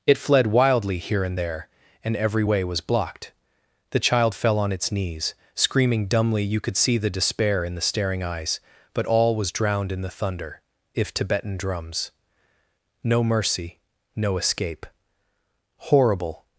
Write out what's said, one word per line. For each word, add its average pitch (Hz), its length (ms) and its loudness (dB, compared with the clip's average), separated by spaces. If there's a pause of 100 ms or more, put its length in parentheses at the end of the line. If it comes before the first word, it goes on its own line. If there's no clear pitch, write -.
It 139 100 6
fled 131 300 4
wildly 110 500 2
here 98 260 -2
and 92 140 -2
there 85 320 -4 (340)
and 113 140 -2
every 107 280 0
way 104 220 2
was 90 180 -4
blocked. - 520 -4 (580)
The 127 80 0
child 117 360 2
fell 107 240 2
on 101 120 0
its 95 200 -4
knees, 90 420 -4 (220)
screaming 120 500 2
dumbly 113 380 2
you 104 180 0
could 101 160 -4
see 117 220 2
the 104 100 0
despair 95 560 0
in 87 80 -4
the 85 80 -6
staring 95 420 -2
eyes, 82 360 -4 (340)
but 117 120 -2
all 113 320 2
was 104 160 -2
drowned 101 400 -2
in 92 80 -4
the 92 100 -6
thunder 85 500 -6 (320)
if 110 200 -2
Tibetan 98 440 -2
drums. 87 540 -6 (920)
No 117 200 2
mercy 107 560 -2 (380)
no 104 200 0
escape. 85 500 -4 (880)
Horrible!" 101 680 2 (140)